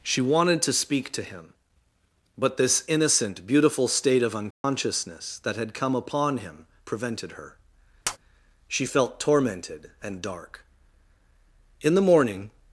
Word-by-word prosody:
She 130 Hz, -, +1 dB
wanted 165 Hz, +5 st, +3 dB
to 135 Hz, -, +3 dB
speak 135 Hz, +1 st, 0 dB
to -, -, -5 dB
him. -, -, -16 dB, 0.8 s
But 130 Hz, 0 st, -1 dB
this 130 Hz, 0 st, +4 dB
innocent, 150 Hz, -, +2 dB
beautiful 140 Hz, 0 st, +3 dB
state 130 Hz, 0 st, +3 dB
of 115 Hz, -2 st, -1 dB
unconsciousness 110 Hz, +6 st, -4 dB
that -, -, -4 dB
had 110 Hz, -1 st, -6 dB
come 130 Hz, +2 st, -2 dB
upon 145 Hz, +2 st, -2 dB
him 80 Hz, -7 st, -16 dB, 0.2 s
prevented 120 Hz, -3 st, -7 dB
her. -, -, -17 dB, 1.1 s
She 135 Hz, -, -1 dB
felt 130 Hz, -1 st, 0 dB
tormented 130 Hz, -, -1 dB
and 100 Hz, -3 st, -10 dB
dark. 90 Hz, -4 st, -12 dB, 1.2 s
In 155 Hz, +4 st, +3 dB
the 195 Hz, -, +5 dB
morning 120 Hz, -, +4 dB
130 Hz, 130 wpm, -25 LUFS, 105-145 Hz, 1.2 s, the